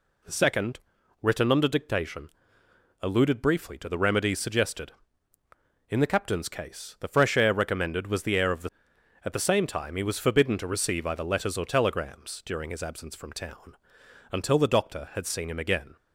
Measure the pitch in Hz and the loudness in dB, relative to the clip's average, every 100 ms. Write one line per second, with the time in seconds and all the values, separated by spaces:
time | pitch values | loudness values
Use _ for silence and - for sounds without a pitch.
0 | _ _ - - 151 107 104 - _ _ | _ _ -10 0 2 2 -4 -6 _ _
1 | _ _ 110 110 120 139 147 147 - 98 | _ _ 0 4 4 4 4 0 -2 -4
2 | 80 - 76 _ _ _ _ _ _ _ | -4 -10 -14 _ _ _ _ _ _ _
3 | 95 101 139 120 143 170 - - 85 87 | 0 4 4 4 2 0 -4 -12 -6 0
4 | 101 104 104 95 - 113 110 - 76 _ | 2 4 2 -2 0 0 0 -2 -14 _
5 | _ _ _ _ _ _ _ _ _ 113 | _ _ _ _ _ _ _ _ _ 0
6 | 143 202 - 92 - - 87 - - - | 2 0 0 -4 -4 -10 -12 -14 -18 -12
7 | - 139 135 - 110 101 101 95 85 87 | 0 4 4 6 4 4 0 0 0 -2
8 | 101 101 - 95 92 85 85 _ _ _ | -2 -2 0 2 2 0 -6 _ _ _
9 | _ _ - - - 196 180 80 73 87 | _ _ -6 -2 2 2 0 -4 -6 -2
10 | 101 - - 120 135 101 90 98 - 85 | -2 0 2 4 4 0 -2 -4 -2 -2
11 | 82 82 82 95 104 92 80 139 110 87 | -2 -4 -2 0 0 -4 0 2 2 0
12 | 71 - - - - 82 78 85 82 80 | -8 -12 -14 -14 -8 -8 -6 -8 -8 -10
13 | - - 76 - 82 73 - _ _ _ | -16 -14 -14 -12 -12 -14 -20 _ _ _
14 | - - _ 95 - 147 139 113 - 85 | -20 -20 _ -6 2 2 4 4 2 -12
15 | - - 92 - 82 82 82 90 73 - | -8 -8 -6 -6 -6 -6 -2 -2 -2 -20
16 | _ | _